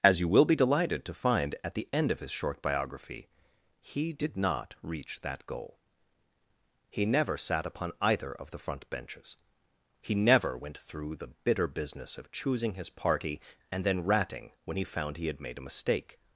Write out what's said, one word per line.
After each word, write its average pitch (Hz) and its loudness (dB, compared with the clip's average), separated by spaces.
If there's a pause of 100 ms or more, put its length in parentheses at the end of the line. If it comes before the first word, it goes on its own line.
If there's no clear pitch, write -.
As 95 8
you 87 4
will 110 8
be 156 4
delighted 135 2
to 87 -8
find 85 2
at 90 -6
the - -4
end 151 2
of 82 -2
his 69 -8
short - -4
biography, 69 -4 (540)
he 160 -4
did 98 -4
not 87 0
reach 78 -8
that 69 -6
goal. 58 -8 (1120)
He 104 -2
never 117 0
sat 80 -2
upon 85 -6
either 98 0
of - -12
the 82 -10
front 73 -8
benches. - -10 (640)
He - -2
never 101 6
went 73 -10
through 76 -8
the 73 -12
bitter 98 2
business 71 -6
of - -16
choosing 117 -2
his 90 -8
party 78 0 (320)
and 95 -2
then 92 2
ratting 90 2 (140)
when 82 -2
he 95 0
found 76 -4
he 80 -2
had 73 -4
made 65 -8
a 65 -10
mistake. - -2 (160)